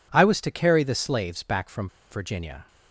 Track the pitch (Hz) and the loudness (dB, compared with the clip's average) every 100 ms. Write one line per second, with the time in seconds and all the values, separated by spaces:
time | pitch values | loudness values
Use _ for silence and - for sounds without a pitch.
0 | _ 147 196 202 156 - 175 160 135 120 | _ 4 4 4 -2 0 4 4 2 -4
1 | - 127 90 85 - 98 - - 95 _ | -2 -2 -2 -8 -6 -6 -4 -8 -8 _
2 | _ 107 92 95 80 69 - _ _ | _ -12 -8 -8 -8 -14 -20 _ _